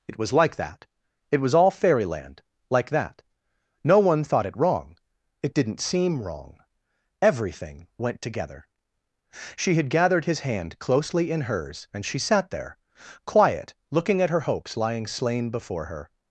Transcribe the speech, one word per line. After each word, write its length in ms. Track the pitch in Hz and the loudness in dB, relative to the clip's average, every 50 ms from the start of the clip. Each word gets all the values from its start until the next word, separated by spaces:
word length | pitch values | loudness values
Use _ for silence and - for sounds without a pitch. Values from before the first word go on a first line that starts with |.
| _ | _
It 100 | - - | -12 -6
was 160 | - 110 107 127 | -4 -4 2 4
like 220 | 151 165 151 - | 4 4 4 0
that. 320 | - 82 76 90 _ - _ _ _ _ _ _ _ _ _ | -6 -8 -8 -10 _ -20 _ _ _ _ _ _ _ _ _
It 120 | - 139 | -2 0
was 120 | 135 127 131 | 2 4 6
all 160 | 165 180 190 | 6 6 4
fairyland, 720 | 185 - - 185 151 120 104 87 80 73 67 67 67 - _ _ _ _ _ _ | 4 2 2 2 4 2 0 -2 -6 -8 -10 -14 -20 -20 _ _ _ _ _ _
like 180 | 123 123 123 - | 0 0 0 0
that. 320 | 151 151 107 - - - _ _ _ _ _ _ _ _ _ _ _ _ - | -2 -2 -2 -4 -10 -18 _ _ _ _ _ _ _ _ _ _ _ _ 2
No 160 | 139 185 214 | 4 6 6
one 240 | 202 185 160 151 151 | 6 4 2 2 0
thought 240 | - 156 120 104 | 0 0 0 0
it 100 | 95 - | -2 -2
wrong. 400 | 101 151 180 147 87 71 73 85 _ _ _ _ _ _ _ _ _ - | 0 0 0 0 -2 -6 -12 -20 _ _ _ _ _ _ _ _ _ -6
It 100 | 143 - | -2 0
didn't 260 | 151 131 107 104 - | 0 0 0 -2 -6
seem 440 | - - - 180 180 185 170 131 104 | -6 -4 -2 0 0 0 -2 -4 -6
wrong. 340 | 87 80 71 - - - _ _ _ _ _ _ _ _ _ _ _ _ _ | -8 -10 -10 -14 -18 -20 _ _ _ _ _ _ _ _ _ _ _ _ _
Everything 680 | - - 160 117 110 90 82 - 87 76 73 76 87 _ _ - | 2 2 2 2 -4 -6 -6 -8 -14 -14 -14 -18 -20 _ _ -6
went 200 | 117 120 - - | -6 -6 -4 -6
together.' 480 | - 123 110 110 85 71 69 69 - _ _ _ _ _ _ _ _ _ _ _ _ _ _ - - - - | -10 -8 -6 -6 -8 -8 -10 -18 -20 _ _ _ _ _ _ _ _ _ _ _ _ _ _ -18 -18 -16 -10
She 200 | - - 196 170 | -4 0 2 2
had 160 | 160 151 127 | 2 2 2
gathered 340 | 135 160 175 185 185 170 151 | 2 2 4 4 4 2 2
his 140 | 175 160 - | 0 -4 -2
hand 400 | - 135 113 98 85 82 - _ | -2 -4 -4 -4 -4 -8 -10 _
closely 520 | - - 127 143 156 - - 170 170 131 | 0 2 2 2 2 0 -2 -2 -2 0
in 100 | 160 160 | -2 -4
hers 460 | 131 104 113 90 73 69 - - - _ - | -2 -2 -2 -4 -4 -6 -12 -16 -16 _ -10
and 100 | 104 101 | -8 -8
she 140 | - - | -6 -6
sat 320 | 135 - - 220 196 185 _ | -6 0 2 2 2 2 _
there, 280 | - 73 64 - - _ _ _ _ _ - - - - _ | -8 -10 -10 -10 -14 _ _ _ _ _ -20 -20 -20 -16 _
quiet, 480 | - - 214 202 147 92 76 - - - _ _ _ | 2 4 4 6 6 2 -2 -8 -12 -18 _ _ _
looking 320 | 139 165 170 - 202 185 185 | -2 0 2 2 2 2 2
at 80 | 156 | 2
her 180 | 165 165 139 151 | 2 0 0 0
hopes 260 | 113 85 - - - | -2 -2 -4 -8 -4
lying 300 | 117 110 113 117 117 110 | -4 -2 -2 -2 -4 -6
slain 460 | 104 - - 127 120 120 120 120 117 | -8 -6 -4 -2 -2 -2 -2 -2 -4
before 340 | 113 117 - - 98 82 76 | -4 -8 -6 -6 -6 -6 -6
her. 240 | 80 82 76 76 _ _ _ _ _ | -6 -10 -12 -12 _ _ _ _ _